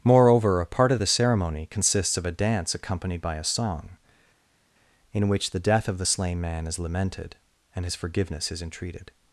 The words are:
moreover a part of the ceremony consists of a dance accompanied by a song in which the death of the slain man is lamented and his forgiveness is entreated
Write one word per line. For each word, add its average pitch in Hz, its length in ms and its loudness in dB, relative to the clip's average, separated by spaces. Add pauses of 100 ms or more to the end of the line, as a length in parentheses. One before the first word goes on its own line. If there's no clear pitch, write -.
moreover 120 580 6
a 85 40 -2
part 127 260 2
of 123 80 2
the 101 80 0
ceremony 90 640 0
consists - 460 0
of 90 80 -4
a 87 80 -2
dance 101 420 -2
accompanied 90 460 -6
by 80 160 -4
a 80 80 -8
song 92 520 -4 (1160)
in 101 160 2
which 101 220 0
the 92 100 -4
death 104 260 2
of 92 120 -4
the 92 80 -4
slain 87 340 -2
man 82 280 -4
is 80 120 -6
lamented 87 560 -4 (400)
and 90 100 -4
his 90 100 -6
forgiveness 85 560 -4
is 85 100 -8
entreated 85 500 -10 (220)